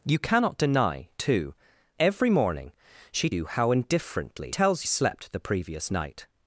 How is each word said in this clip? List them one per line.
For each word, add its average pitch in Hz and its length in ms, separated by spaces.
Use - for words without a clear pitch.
You 151 140
cannot 226 400
deny, 120 600
too, 85 360
every 202 300
morning 87 420
she - 200
you 82 140
how 120 260
indifferently - 840
tells 196 360
slept - 480
the 95 80
previous 87 500
night." 80 380